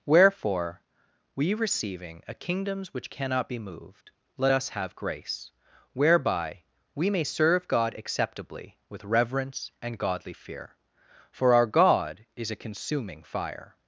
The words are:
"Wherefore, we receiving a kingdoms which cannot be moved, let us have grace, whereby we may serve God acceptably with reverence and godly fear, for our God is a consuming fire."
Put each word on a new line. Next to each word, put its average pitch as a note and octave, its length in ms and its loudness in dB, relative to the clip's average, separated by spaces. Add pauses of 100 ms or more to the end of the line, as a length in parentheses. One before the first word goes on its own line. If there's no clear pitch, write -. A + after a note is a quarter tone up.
"Wherefore, A2 760 4 (540)
we D#3+ 180 0
receiving F#2 720 -6
a - 60 -10
kingdoms F#3+ 600 -6
which - 160 -8
cannot C3 380 -2
be B2 120 -6
moved, F2+ 520 -14 (260)
let C3+ 140 4
us C3+ 200 0
have F#2+ 240 -6
grace, - 560 -6 (420)
whereby A#2+ 720 0 (320)
we F3 160 0
may F3+ 140 0
serve E3 440 2
God A#2 300 0
acceptably F#2 760 -6 (120)
with G#2 160 -12
reverence B2 680 0 (100)
and A#2+ 160 -6
godly F#2 340 -4
fear, - 440 -14 (540)
for B2+ 220 4
our A#2+ 140 8
God G#2+ 580 4 (120)
is A2 140 -6
a G#2+ 60 -4
consuming G#2 680 -6
fire." - 520 -6 (140)